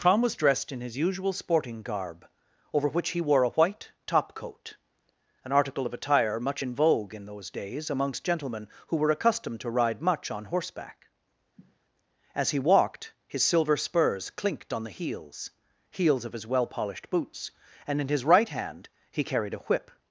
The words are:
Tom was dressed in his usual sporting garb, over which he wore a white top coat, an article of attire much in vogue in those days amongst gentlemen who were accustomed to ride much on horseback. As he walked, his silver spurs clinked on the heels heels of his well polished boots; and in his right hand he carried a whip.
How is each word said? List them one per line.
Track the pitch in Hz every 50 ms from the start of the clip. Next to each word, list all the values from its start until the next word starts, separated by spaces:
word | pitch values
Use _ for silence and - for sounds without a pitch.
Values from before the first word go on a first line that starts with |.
Tom | - 175 196 226
was | 240 233 -
dressed | - 151 143 131 - - -
in | 139 120
his | 123 123 110
usual | 131 156 190 185 180 185 196
sporting | 185 - - - 170 156 - 123 113 113 104
garb, | - 107 98 92 87 85 85 - _ _ _ _ _ _ _ _ _ -
over | 147 135 143
which | 123 175 160 -
he | - 175
wore | 165 147 147 131 127
a | 120
white | - - 160 190 202 _ - - _ _ _
top | - 175 156 - - -
coat, | - - 87 - _ _ - - _ _ _ _ _ _ _ _ _ _ _ _ _ _
an | 127
article | 135 143 143 139 - 139 131
of | 113 117
attire | 117 - 139 147 135 117 107 107 117
much | 123 135 139 -
in | 135 127
vogue | 123 120 151 165 151 117 107 92
in | 104 104 101
those | 101 104 104 95 -
days | - 113 101 98 113 147 156 -
amongst | 139 131 139 139 131 -
gentlemen | - 185 175 160 156 131 113 107 107 - - - -
who | _ 170
were | 151 151 151
accustomed | 151 - - 233 220 - - - 117 110
to | - 120
ride | 113 123 120 117 113 107
much | 151 180 170 - - -
on | 120 104 107
horseback. | 95 170 180 165 - _ - - - - _ _ _ _ _ _ _ _ _ _ _ _ - - _ _ _ _ _ _ _ _ _ _ _ _ _ _
As | - 139 -
he | - 139
walked, | 131 156 190 180 110 104 - - - - _ _ _
his | _ - 131 -
silver | - - 165 156 143 151
spurs | 139 - - - 170 156 127 101 95 - -
clinked | _ - - 202 160 113 - _
on | 135 113 110
the | 135 -
heels | - 175 147 117 90 78 73 - - - - _ _ _ _ _ _ _ _
heels | - - 180 156 139 123 107
of | 113
his | 120 113 101
well | 110 127 127 123
polished | 117 - 123 110 101 95 - - _
boots; | - 175 143 - - - - - _ _ _ - - - -
and | - 143 147
in | 143
his | 131 147 139 120
right | 147 170 202 233
hand | - 156 123 101 82 78 82 101 - _ _ _ _
he | - - 139
carried | - 135 120 107 101 98
a | 101
whip. | - - 196 - - - _ _ _ _